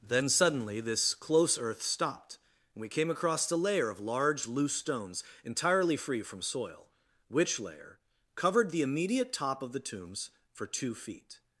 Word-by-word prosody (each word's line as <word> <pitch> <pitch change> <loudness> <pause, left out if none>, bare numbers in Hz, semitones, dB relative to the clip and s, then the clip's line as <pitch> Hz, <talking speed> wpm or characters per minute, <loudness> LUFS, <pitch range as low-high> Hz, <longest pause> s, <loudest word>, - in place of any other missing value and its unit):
Then 125 +5 +1
suddenly 130 - +4
this 110 -1 +3
close 160 +1 +4
earth 115 -2 -5
stopped, - - -2 0.3
and - - -14
we 110 - -9
came 155 +5 0
across 160 -1 +1
a 170 - +2
layer 195 - +2
of 105 - -9
large 135 +5 0
loose 140 +4 0
stones, 90 -4 -3 0.2
entirely 170 +7 +2
free 130 -6 -4
from 95 -2 -12
soil, 85 - -5 0.4
which - - +2
layer - - -13 0.4
covered 195 +4 +3
the 165 -1 +1
immediate 185 - 0
top 135 - -2
of 130 -2 -8
the 135 - -4
tombs 95 -4 -8 0.2
for - - -9
two 120 -4 -4
feet. - - -14
135 Hz, 165 wpm, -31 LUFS, 115-165 Hz, 0.4 s, suddenly